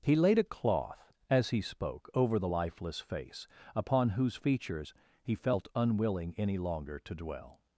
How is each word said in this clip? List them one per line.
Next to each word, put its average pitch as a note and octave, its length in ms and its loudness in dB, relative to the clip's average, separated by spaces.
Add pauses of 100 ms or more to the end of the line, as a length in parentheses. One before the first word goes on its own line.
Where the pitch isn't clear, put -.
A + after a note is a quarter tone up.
He C#3+ 140 4
laid F#3+ 240 6
a G#3+ 40 2
cloth, - 680 -2 (180)
as B2+ 220 4
he A2+ 100 2
spoke, - 520 -8
over A#2 260 2
the F#2 80 0
lifeless E2+ 560 -2
face, - 460 -10 (280)
upon B2 360 2
whose B2 240 0
features F#2+ 580 -2 (300)
he A2+ 120 0
felt B2 400 -2
unwilling G#2+ 640 0
any G2+ 200 0
longer D#2 420 -4
to - 140 -10
dwell. D#2 460 -10 (180)